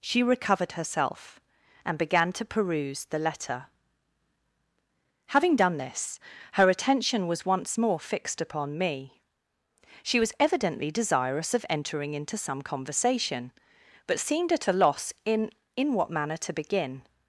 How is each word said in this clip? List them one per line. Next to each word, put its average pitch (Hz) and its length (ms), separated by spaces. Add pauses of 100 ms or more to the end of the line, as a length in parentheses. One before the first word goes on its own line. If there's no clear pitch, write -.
She - 220
recovered 240 500
herself - 640 (460)
and 160 120
began 170 360
to 226 120
peruse 156 600
the 156 140
letter. 143 480 (1600)
Having 294 300
done 185 220
this, - 400 (360)
her 190 160
attention 226 580
was 170 180
once - 320
more 220 220
fixed - 420
upon 147 360
me. 139 440 (800)
She - 180
was 226 200
evidently 233 500
desirous 151 640
of 233 140
entering 151 460
into 147 240
some 143 240
conversation, 143 880 (540)
but 160 140
seemed 339 320
at 302 160
a 196 40
loss 180 400 (140)
in 220 260 (240)
in 277 180
what 185 160
manner 156 280
to - 140
begin. 147 540 (240)